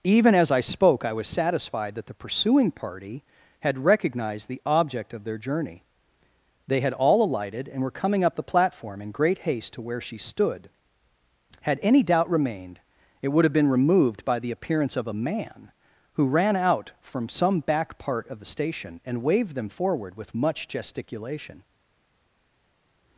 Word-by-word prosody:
Even 225 +5 +7
as 175 -4 +6
I 130 -2 +4
spoke 130 -2 +4
I 115 - -2
was 110 -1 -4
satisfied 160 - -2
that 115 - -10
the - - -14
pursuing 235 - +3
party 100 +4 -11 0.4
had 135 -2 -2
recognized 125 - +2
the 130 0 -9
object 150 -7 0
of 115 -3 -11
their 110 0 -6
journey. 135 - -5 0.8
They 135 0 +1
had 140 -2 0
all 140 - +5
alighted 110 - -3
and 130 -2 -5
were 130 - -3
coming 195 +4 0
up 170 - +2
the - - -5
platform 175 - 0
in 105 +1 -10
great 155 - +1
haste 115 -3 -3
to - - -11
where 120 +1 -6
she 115 - -9
stood. 100 - -2 0.9
Had 145 -2 -1
any 255 +8 +7
doubt 170 -5 +2
remained, 110 - -2 0.4
it 135 - -3
would 160 +4 +5
have 155 - +2
been 150 -2 +5
removed 130 - +3
by 125 -2 +1
the 120 0 -6
appearance 150 +3 -2
of 125 -3 -3
a 115 - -5
man 110 +4 -6 0.4
who 150 - +2
ran 170 +10 +3
out 180 -2 +1
from 120 -4 -8
some 180 0 +2
back 155 +2 -2
part 120 -5 -4
of - - -12
the 100 - -18
station 150 - -5
and 120 -2 -5
waved 195 - +1
them 125 -6 -6
forward 110 - -4
with 110 0 -14
much 150 +6 -1
gesticulation. 130 +6 -8
135 Hz, 175 wpm, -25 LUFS, 115-170 Hz, 0.9 s, Even